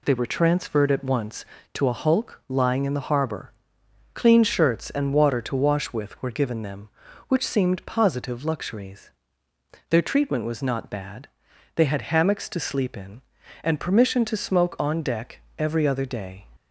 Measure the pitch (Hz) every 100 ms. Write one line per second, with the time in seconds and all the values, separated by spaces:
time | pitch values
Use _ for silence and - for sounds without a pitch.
0 | - 127 120 - 165 175 - 147 143 139
1 | 131 127 107 - - - _ - 135 117
2 | 156 180 240 - _ 131 127 127 139 143
3 | - 147 127 107 - _ _ _ _ _
4 | _ - 233 233 220 - 147 113 - 143
5 | 139 143 147 123 - 135 143 147 - 117
6 | 104 - 131 113 131 117 104 98 107 _
7 | - - _ 254 - 214 180 180 - -
8 | 208 123 127 120 151 160 - 107 95 95
9 | - _ _ _ _ _ _ - _ 165
10 | 170 277 294 131 110 117 135 117 - 104
11 | 95 104 - _ _ _ _ - 147 143
12 | - 160 175 202 - 175 - 139 127 -
13 | 95 113 _ _ - - 165 156 175 196
14 | 247 247 226 214 - 185 175 - 147 160
15 | 143 113 123 - _ - 151 160 147 139
16 | 135 117 95 98 - - _